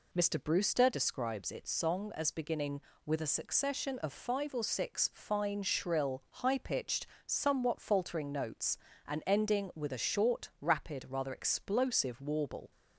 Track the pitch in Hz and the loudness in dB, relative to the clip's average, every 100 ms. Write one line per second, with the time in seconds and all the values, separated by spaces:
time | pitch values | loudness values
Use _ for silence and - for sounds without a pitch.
0 | _ 175 - 147 - 165 208 - 254 196 | _ 0 2 0 2 2 2 6 4 4
1 | - - 117 110 - 107 - - 165 185 | -2 0 -2 -2 -4 -8 -6 0 0 0
2 | 214 - 160 - 151 151 143 143 - _ | -4 -2 -2 -2 -2 0 0 -2 -6 _
3 | - 156 151 - - - 285 - 269 262 | -2 0 0 -2 -2 0 0 -2 -4 -2
4 | 147 - - 262 302 254 220 - 175 - | -4 -4 -2 -2 0 -2 -2 -2 -2 0
5 | - - - 208 208 202 190 - 180 160 | -2 -4 -2 0 0 -2 -2 -2 2 2
6 | 139 131 _ - 254 269 - 135 - - | 2 -2 _ -2 0 0 0 -2 0 -6
7 | - - - - 285 269 247 233 - 202 | -6 -14 -6 0 2 2 2 0 2 2
8 | 180 165 143 143 117 - - - - - | 2 -4 -2 -2 -4 -4 -4 -4 -10 -20
9 | - 156 - 208 214 208 196 - 147 123 | -6 -4 2 2 4 0 0 -4 -4 -2
10 | - - 226 - - _ 147 156 - 139 | -2 2 2 2 -4 _ 2 2 2 -8
11 | 135 135 135 - - - - 208 262 - | -4 -4 -2 -4 -2 -2 0 0 2 0
12 | 127 120 139 151 143 92 - _ _ | -2 -4 -2 -2 -2 -4 -10 _ _